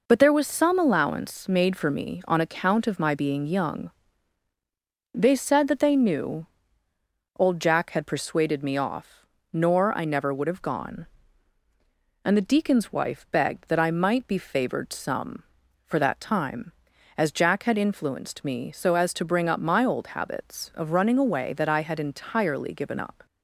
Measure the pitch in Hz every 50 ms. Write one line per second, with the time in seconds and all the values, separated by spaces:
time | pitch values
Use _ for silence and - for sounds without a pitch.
0 | _ - 233 - 277 294 294 302 277 - - - 320 339 370 381 349 277 202 160
1 | 147 147 - - - - - - - - 185 180 180 190 185 - - 151 143 165
2 | - - - 175 - - 165 160 165 - - - - 185 202 226 220 233 190 -
3 | 160 151 147 143 147 143 139 143 143 151 175 196 170 147 - - - 170 _ _
4 | _ _ _ _ _ _ _ _ _ _ _ _ _ _ _ _ _ _ _ _
5 | _ _ - 240 185 262 277 247 - - 285 285 302 269 294 - - 294 285 269
6 | 247 208 156 131 - - - 160 160 _ _ _ _ _ _ _ _ _ _ _
7 | _ _ _ _ _ _ _ - 185 185 180 165 - 170 160 165 175 - - 165
8 | 151 - 156 143 - - - 165 156 151 156 139 143 139 135 139 135 104 80 80
9 | - _ - _ _ _ _ _ _ _ - 165 165 170 175 180 190 214 - -
10 | 165 156 147 143 139 139 139 135 143 160 180 - - 151 131 85 65 - - -
11 | 165 - _ _ _ _ _ _ _ _ _ _ _ _ _ _ _ _ _ _
12 | _ _ _ _ _ - 202 208 190 - 262 311 - - 277 240 190 - - 143
13 | - 123 147 - - _ - 160 143 - - - _ - 160 160 160 165 165 170
14 | 180 196 233 262 247 - 196 180 - - - 139 127 123 - 139 131 _ - -
15 | - 147 131 117 - - - - _ _ _ _ _ _ _ _ _ _ - 156
16 | 143 139 - _ - - 220 190 147 127 101 123 - 170 _ _ _ _ _ _
17 | _ _ _ - 156 151 - - 175 170 185 196 - 240 226 208 202 208 196 -
18 | - 143 131 - - - - - - 143 127 117 131 - - - - 185 170 175
19 | 175 180 - - 175 160 175 175 170 165 160 - 160 160 175 214 254 240 156 120
20 | - - - - - - - - _ _ - - - - - - 165 156 165 180
21 | 190 226 247 262 277 247 175 135 123 - - 147 160 156 151 156 156 156 160 156
22 | 151 143 139 - - - - 226 208 165 139 131 123 - 85 - 147 - - -
23 | - - _ _ - _ _ _